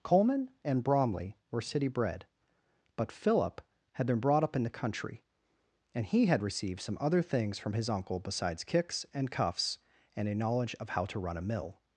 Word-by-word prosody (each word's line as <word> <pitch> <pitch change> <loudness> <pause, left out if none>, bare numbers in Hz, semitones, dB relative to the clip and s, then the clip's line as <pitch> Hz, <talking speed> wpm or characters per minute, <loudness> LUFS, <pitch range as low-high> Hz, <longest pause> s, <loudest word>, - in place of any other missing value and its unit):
Coleman 255 +9 +5
and 135 -4 +2
Bromley 115 -8 +2 0.2
were 115 0 -1
city 140 +4 0
bred, 120 -8 -2 0.7
but - - -2
Philip - - +2 0.3
had 130 - -1
been 120 -2 +2
brought 145 +4 +5
up 155 - -1
in 125 - +2
the 115 - -1
country, - - -5 0.7
and 120 -3 -2
he 235 +2 +5
had 160 - +4
received 100 -2 -3
some 105 - -5
other 175 +5 +4
things 115 - -1
from 105 -1 -5
his 115 +1 -1
uncle 95 -3 -2
besides 90 -3 -3
kicks 170 0 0
and 135 -2 -2
cuffs - - +1 0.4
and 105 0 -1
a 105 - -1
knowledge 115 +2 0
of 110 - -9
how 90 0 0
to 105 +1 -6
run 85 -2 -4
a - - -7
mill. 105 +3 -4
115 Hz, 190 wpm, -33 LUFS, 105-140 Hz, 0.7 s, Coleman